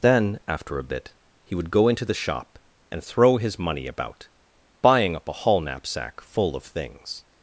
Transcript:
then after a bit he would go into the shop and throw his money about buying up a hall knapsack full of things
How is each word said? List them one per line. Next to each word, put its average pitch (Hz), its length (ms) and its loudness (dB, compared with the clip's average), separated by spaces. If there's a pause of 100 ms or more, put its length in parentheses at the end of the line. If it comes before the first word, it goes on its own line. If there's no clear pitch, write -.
then 110 460 4
after 76 300 -6
a 67 60 -6
bit 65 300 -10 (300)
he - 120 -8
would 85 160 -6
go 104 160 6
into 120 180 0
the 110 80 -4
shop - 460 -6 (320)
and 82 120 -10
throw 123 340 4
his 107 220 -4
money 76 280 -4
about 60 420 -10 (520)
buying 120 340 4
up 76 140 -10
a - 40 -8
hall 101 280 2
knapsack 67 600 -10
full 87 340 -2
of 65 80 -8
things - 640 -12 (180)